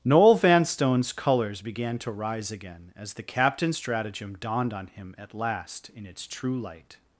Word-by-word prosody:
Noel 170 - +9
Vanstone's 160 - +3
colors 115 -8 0
began 115 +3 -6
to 120 - -7
rise 110 0 -6
again, 90 -3 -16
as 105 0 -12
the - - -12
captain's 140 +6 0
stratagem 110 -8 -6
dawned 120 +1 -3
on 95 -2 -10
him 95 -2 -17
at 105 0 -18
last 115 +1 -6
in 105 - -15
its 90 -3 -12
true 130 -1 -5
light. 80 - -15
115 Hz, 165 wpm, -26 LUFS, 100-130 Hz, -, Noel